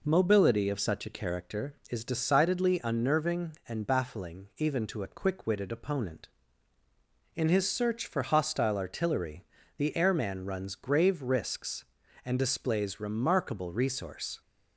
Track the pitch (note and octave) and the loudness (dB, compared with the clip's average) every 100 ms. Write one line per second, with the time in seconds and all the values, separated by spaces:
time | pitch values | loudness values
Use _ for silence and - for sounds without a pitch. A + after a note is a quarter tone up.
0 | D3+ E3 F3+ G#3 D#3+ G#2+ G2 G2+ - G2+ | 4 2 6 6 8 4 2 0 -2 -2
1 | G#2+ - F#2 F2+ - G#2 C#3 - - A#2 | -4 -4 -2 -2 -4 -6 -6 -10 -8 -6
2 | - B2 - C#3+ E3 F3+ F3+ F3+ A#2 A#2 | -4 -4 2 4 4 2 0 0 0 0
3 | B2 D#3 D#3+ F3 E3+ D3+ - A2 G#2 C3 | 2 0 0 -4 -6 -10 -8 -6 0 0
4 | B2+ A2 F2 F2 G2 - D3+ C3+ G#2+ A2 | 0 -8 -8 -10 -16 -4 -2 0 -2 -4
5 | F#2+ - F#3+ F#3+ - G2+ F#2+ F#2 - D3 | -8 -2 -2 -2 -2 -2 -2 -6 -4 -2
6 | F#2+ D#2+ - _ _ _ _ _ _ _ | -2 -8 -20 _ _ _ _ _ _ _
7 | _ _ _ - D#3+ F#3 F#3+ - A#3+ A#3 | _ _ _ -2 4 4 2 0 -2 -2
8 | - D3 B2 D#3 D3+ - A2+ G#2 F#2 - | -4 -4 2 2 2 0 0 0 -4 -2
9 | E3+ B2+ E2 E2 _ _ _ - D3 D#3+ | 0 0 -2 -8 _ _ _ -4 -2 2
10 | F#3 F3+ G#2 F#2+ F#2+ F#2+ G2 - - D3 | 2 2 0 -2 -4 -4 -6 -8 0 4
11 | F#3 E3 B2+ B2+ - - - - - _ | 4 0 0 0 -2 -8 -10 -12 -14 _
12 | _ - B2+ B2+ C3 - C3 G#2+ G#2 - | _ -12 -4 0 0 -2 0 0 0 -2
13 | G#2 A2 C3+ F#3 - G#2 F2+ F#2+ C3 C3 | -4 0 2 2 0 -6 -4 0 0 -2
14 | D2+ - - - _ _ _ | -8 -10 -10 -12 _ _ _